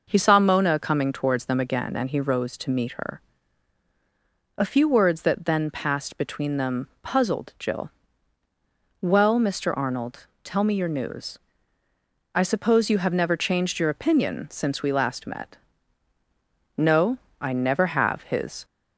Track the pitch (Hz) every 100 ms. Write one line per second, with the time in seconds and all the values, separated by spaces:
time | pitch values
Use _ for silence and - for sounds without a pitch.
0 | _ 202 220 202 196 185 190 156 - 147
1 | 135 - 135 127 - 131 127 123 117 -
2 | 127 143 139 127 123 - - 131 120 -
3 | - - _ _ _ _ _ _ _ _
4 | _ _ _ _ _ - 202 269 302 247
5 | 185 165 170 143 - 156 156 - 151 143
6 | - - 139 - 147 143 131 127 139 _
7 | - 269 226 - - _ - - - _
8 | _ _ _ _ _ _ _ _ _ _
9 | 180 196 208 233 220 - 175 139 135 127
10 | 120 - - _ - 196 214 202 175 147
11 | 110 - - - _ _ _ _ _ _
12 | _ _ _ - 185 208 220 226 220 208
13 | 180 180 170 170 - 180 180 - 160 147
14 | 311 320 120 78 156 - 143 139 143 139
15 | 123 - - - - - _ _ _ _
16 | _ _ _ _ _ _ _ - 156 156
17 | 196 254 _ _ 135 127 127 139 185 147
18 | 110 - - 120 - - - _ _